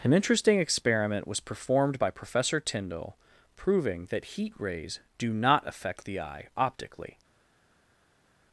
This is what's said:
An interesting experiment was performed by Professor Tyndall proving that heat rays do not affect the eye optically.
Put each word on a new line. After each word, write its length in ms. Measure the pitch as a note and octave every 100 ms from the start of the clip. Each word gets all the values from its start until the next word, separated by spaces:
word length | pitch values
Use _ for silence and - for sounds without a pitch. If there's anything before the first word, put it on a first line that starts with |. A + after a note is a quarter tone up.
An 100 | B2
interesting 460 | E3+ - A#3 - G3+
experiment 680 | D#3+ - B2 A2 G#2 G#2 -
was 120 | -
performed 600 | - G#2 - C3 C#3 C3+
by 120 | F#2+
Professor 520 | - - A#2+ C3 D#3+
Tyndall 560 | - A2 F#2+ E2+ E2 - _ _ _ -
proving 500 | - G3 B2+ F2 F2
that 140 | G#2+
heat 300 | - - G#3+ -
rays 420 | G2 E2+ D#2 - _ -
do 160 | A#2+
not 340 | A2 B2 - -
affect 380 | - - - -
the 160 | F#2+
eye 240 | D#2 D2 - -
optically. 640 | B2+ - - - - _ _ _ _ _ _ _ _ _ _ _ _ _ _